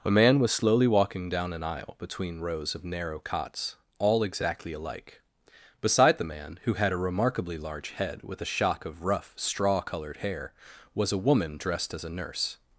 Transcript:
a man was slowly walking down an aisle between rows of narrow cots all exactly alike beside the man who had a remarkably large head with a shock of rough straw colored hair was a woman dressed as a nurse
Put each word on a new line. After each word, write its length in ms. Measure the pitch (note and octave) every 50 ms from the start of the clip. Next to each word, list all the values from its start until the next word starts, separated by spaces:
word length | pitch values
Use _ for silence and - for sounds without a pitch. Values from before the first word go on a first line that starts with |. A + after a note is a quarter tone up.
| _
a 60 | G2+
man 300 | G2+ G#2 A2+ A#2+ C3 C3
was 120 | B2 A2+
slowly 360 | - - A2+ G#2+ A2 B2 B2+
walking 420 | B2 G#2+ G2+ G2 - - F#2+ F2+ F2+
down 240 | F2 F2 F2+ F2+ E2+
an 100 | E2 E2
aisle 320 | D#2+ E2 - - - - _
between 400 | F2+ F2 - - F#2+ F2 E2 E2
rows 340 | E2 E2+ E2 D#2+ D2+ D2 -
of 100 | E2 E2+
narrow 360 | F2 F2 F2 E2+ E2 D#2 D#2+
cots 560 | _ - - E2 D2 - - - - - - _ _ _ _
all 260 | _ G2+ G#2 A2+ A2+ A2
exactly 480 | G2 - - - E2+ - - - E2+
alike 480 | D#2 D2+ D#2+ D2 - - - - - - _ _ _ _ _ _ - - - - _ _
beside 360 | - - - - B2+ D3+ E3
the 60 | - -
man 340 | E2 D2+ D2+ D2 D2+ - - -
who 100 | A#2+ G2
had 200 | F2+ G#2 F#2+ F2+
a 20 |
remarkably 640 | F2+ F#2 F#2 F2+ F#2+ A2+ B2+ - - F#2 E2+ E2+
large 320 | D#2+ D2+ D#2 D2+ D2+ - -
head 320 | - - G2 E2+ - - -
with 160 | - - -
a 60 | E2+
shock 400 | - - - G#2+ F#2 E2 - -
of 180 | E2+ D#2+ D#2+ E2
rough 300 | F#2 G2+ F2 - - _
straw 460 | - - - - - G2+ G2 G2 F#2
colored 360 | - - - E2+ D2+ D2+ -
hair 360 | - - G2+ F#2 - - - _ _ - - - - - _ _
was 180 | - G#2 -
a 60 | G#2
woman 400 | F#2+ F#2+ C3+ D3 A2+ F2 D2+ D2
dressed 360 | D2+ - F2+ E2+ E2 - - -
as 120 | D#2+ E2
a 40 | E2
nurse 460 | E2+ F2+ E2 - - - - - - _ _ _ _